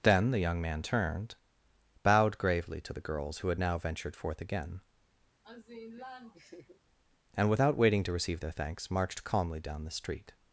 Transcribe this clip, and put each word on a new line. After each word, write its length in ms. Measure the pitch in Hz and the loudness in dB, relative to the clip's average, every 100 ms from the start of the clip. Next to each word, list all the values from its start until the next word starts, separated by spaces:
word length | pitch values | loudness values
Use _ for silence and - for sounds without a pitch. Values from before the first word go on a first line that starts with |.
Then 280 | 110 95 113 | 8 6 4
the 80 | 120 | 2
young 220 | 85 85 | 2 0
man 200 | 82 78 | -2 -4
turned, 540 | - 120 82 82 110 - _ _ _ _ _ _ | 0 0 0 -2 -8 -12 _ _ _ _ _ _
bowed 340 | 101 107 110 107 | 6 6 6 2
gravely 420 | 95 87 85 80 | 2 2 -2 -10
to 120 | - | -8
the 80 | 73 | -8
girls, 380 | - 78 73 73 | -4 -4 -4 -2
who 100 | 92 | -2
had 120 | 90 | 2
now 200 | 90 85 | 0 0
ventured 360 | 82 80 - | -2 -4 -8
forth 260 | - 85 78 | -6 -6 -6
again, 400 | 87 98 78 90 _ _ _ _ _ _ - 233 233 233 226 226 254 254 233 175 - 175 - - _ _ _ _ _ - | -4 -4 -4 -10 _ _ _ _ _ _ -20 -20 -16 -16 -14 -12 -14 -14 -18 -20 -20 -20 -20 -20 _ _ _ _ _ -2
and 120 | 104 | 2
without 300 | 107 139 139 | 4 4 6
waiting 240 | 113 101 | 4 4
to 80 | 90 | 0
receive 280 | 87 - 82 | -2 -2 -4
their 120 | 76 | -4
thanks 380 | - 76 87 - | -6 -6 -8 -4
marched 340 | 92 92 - | 0 0 -4
calmly 360 | - 104 87 80 | 0 0 0 -4
down 240 | 73 73 | -8 -8
the 60 | 78 | -8
street. 440 | - - 80 - _ _ | -8 -8 -8 -10 _ _